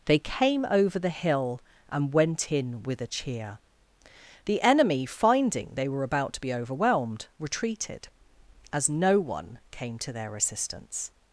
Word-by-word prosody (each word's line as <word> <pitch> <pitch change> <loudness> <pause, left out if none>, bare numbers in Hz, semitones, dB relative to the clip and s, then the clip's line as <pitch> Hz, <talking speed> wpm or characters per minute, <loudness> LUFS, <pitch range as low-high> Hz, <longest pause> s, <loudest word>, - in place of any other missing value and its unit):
They 150 0 +6
came 265 - +1
over 195 -1 +3
the 185 0 0
hill 135 -8 -1 0.3
and 145 0 -1
went 160 +1 +3
in 125 -7 -2
with 130 -1 -5
a 120 - -5
cheer. 110 -5 -7 0.9
The 205 0 0
enemy, 245 - +5
finding 235 - +2
they 135 0 -2
were 135 0 -3
about 140 0 -1
to - - -7
be 130 -2 -3
overwhelmed, 120 - 0
retreated, 215 +9 -5 0.6
as 145 -1 +3
no 185 +6 +4
one 120 - -7
came 120 -2 -9
to 135 - -6
their 110 -2 -8
assistance. 105 -2 -2
145 Hz, 150 wpm, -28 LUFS, 125-190 Hz, 0.9 s, They